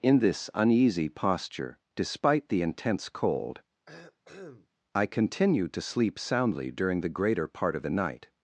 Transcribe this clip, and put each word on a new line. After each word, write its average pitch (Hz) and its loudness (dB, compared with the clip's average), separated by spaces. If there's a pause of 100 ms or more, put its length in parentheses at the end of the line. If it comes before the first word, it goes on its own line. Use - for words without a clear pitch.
In 135 6
this 104 2
uneasy 110 4
posture, 76 -2 (180)
despite 147 0
the 92 2
intense 85 -2
cold, 64 -4 (1300)
I 104 2
continued 113 0
to - -6
sleep - -2
soundly 95 -2
during 90 -2
the 85 -4
greater 92 -2
part 87 -2
of 73 -6
the 76 -4
night. 85 -4 (160)